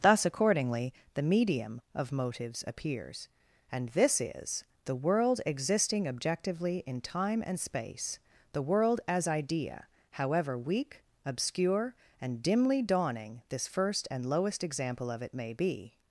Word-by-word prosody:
Thus 205 +1 +9
accordingly 130 - +3 0.2
the 140 - -1
medium 145 - +2
of 145 -3 -4
motives 120 -3 -3
appears, 125 +1 -6 0.4
and 125 -2 -4
this - - +6
is, - - -4 0.2
the 130 - -2
world 215 - +3
existing 195 +8 +2
objectively 175 +6 -2
in 125 -2 -5
time 200 - -1
and 185 -1 -3
space, - - -4 0.3
the 145 - -2
world 220 - +4
as 175 0 +2
idea, 155 -2 -2 0.3
however 140 -1 0
weak, 195 - -3 0.2
obscure, 185 - +1 0.3
and 125 -3 -5
dimly 250 - +4
dawning 125 - 0
this 130 -2 -2
first 195 +1 0
and 130 -2 -4
lowest 180 +9 0
example 125 -6 -3
of 115 +1 -6
it 125 - -8
may 115 -2 -6
be. 155 -6 -2
155 Hz, 140 wpm, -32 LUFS, 125-190 Hz, 0.4 s, Thus